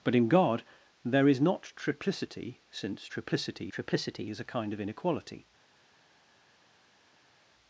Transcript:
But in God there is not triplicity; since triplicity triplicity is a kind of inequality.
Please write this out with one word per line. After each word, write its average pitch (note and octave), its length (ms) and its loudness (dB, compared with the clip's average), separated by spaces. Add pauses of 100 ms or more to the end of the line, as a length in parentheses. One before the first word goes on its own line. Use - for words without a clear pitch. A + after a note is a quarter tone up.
But A#2+ 120 2
in A#2+ 120 6
God C#3 360 4 (400)
there C3+ 240 4
is C3 140 6
not F3 340 0
triplicity; - 920 -6
since - 400 -8
triplicity - 640 -6
triplicity A2 600 -6
is G#2+ 100 -8
a A#2+ 60 -10
kind G#2+ 280 -6
of G#2 80 -8
inequality. A2 680 -6 (2250)